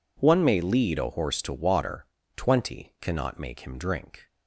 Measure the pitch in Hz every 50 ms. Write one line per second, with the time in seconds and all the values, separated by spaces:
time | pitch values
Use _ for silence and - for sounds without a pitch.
0 | _ _ _ - - 147 165 185 175 135 107 87 85 90 110 131 123 92 78 69
1 | 62 60 - 87 80 73 - - - - 69 65 80 90 95 85 - - - -
2 | - _ _ _ _ _ _ - - 123 131 127 - - - - - _ _ _
3 | - - 85 78 67 65 - - 76 64 60 - - - 65 65 - 92 92 69
4 | 50 - - - - _ _ _ _